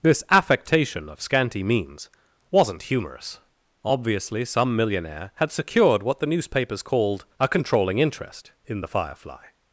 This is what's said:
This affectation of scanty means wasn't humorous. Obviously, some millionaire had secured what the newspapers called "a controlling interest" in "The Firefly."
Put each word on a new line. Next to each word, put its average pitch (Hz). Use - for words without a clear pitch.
This 156
affectation 147
of 76
scanty 127
means 95
wasn't 123
humorous. 90
Obviously, 113
some 120
millionaire 90
had 156
secured 151
what 120
the 156
newspapers 139
called 104
"a 131
controlling 98
interest" -
in 107
"The 92
Firefly." 73